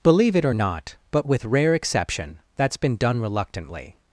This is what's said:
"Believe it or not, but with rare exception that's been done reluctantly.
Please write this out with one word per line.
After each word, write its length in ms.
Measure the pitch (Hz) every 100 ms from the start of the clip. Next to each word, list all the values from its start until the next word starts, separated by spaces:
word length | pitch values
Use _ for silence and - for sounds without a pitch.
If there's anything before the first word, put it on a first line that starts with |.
"Believe 320 | 170 170 233
it 100 | 185
or 100 | 147
not, 420 | 110 101 82 - - _
but 140 | 147
with 180 | 143 131
rare 320 | 110 135 156
exception 640 | 165 - 113 87 - 78 80 _
that's 220 | - 135 -
been 180 | 131
done 240 | 113 120 120
reluctantly. 760 | 110 104 98 95 82 82 120 _ _